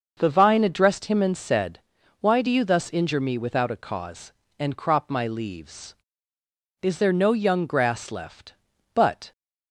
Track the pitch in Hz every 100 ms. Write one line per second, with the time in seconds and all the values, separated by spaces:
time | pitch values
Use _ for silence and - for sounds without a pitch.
0 | _ _ 165 165 208 220 214 156 196 -
1 | - 208 190 185 - 113 90 85 _ _
2 | _ _ 208 240 247 247 196 175 - 170
3 | 170 147 131 123 117 131 123 110 - 95
4 | 87 85 - _ _ _ 143 139 - 151
5 | - 135 117 113 107 87 73 - - _
6 | _ _ _ _ _ _ _ _ 190 165
7 | 202 180 202 233 202 180 165 143 120 120
8 | - 101 78 - - _ _ _ _ -
9 | 175 - - _ _ _ _